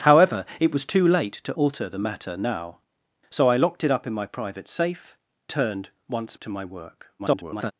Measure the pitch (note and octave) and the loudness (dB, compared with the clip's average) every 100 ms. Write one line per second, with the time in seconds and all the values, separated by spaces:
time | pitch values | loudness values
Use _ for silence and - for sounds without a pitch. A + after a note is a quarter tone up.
0 | D3+ D3+ F3+ G#2 - - D#3+ C#3+ - G3 | 8 8 8 2 -8 0 0 0 0 2
1 | E3+ F3 G#2 - - E3 D3 - G2+ F#2+ | 4 2 -2 -8 -10 0 0 0 -6 -4
2 | G#2+ F#2+ - F2 A2+ F#2+ E2+ - _ _ | -4 -6 -10 -4 -4 -4 -8 -14 _ _
3 | _ _ _ - B2+ B2 E3+ - D3 C3 | _ _ _ 2 4 4 2 0 -2 0
4 | B2 G#2+ G2+ - G#2 G2 F2+ - F3 F3+ | -2 -6 -6 -6 -8 -10 -10 -2 -2 -4
5 | - _ _ _ - D3+ A#2 G2 F#2+ _ | -16 _ _ _ -8 -2 -2 -2 -10 _
6 | - A#2 A2+ - A2 G2 F#2+ F2+ E2 _ | -8 -6 -6 -12 -10 -8 -8 -12 -16 _
7 | - _ - G#2+ E2+ G#2 G#2+ | -20 _ -2 -2 -2 -6 -6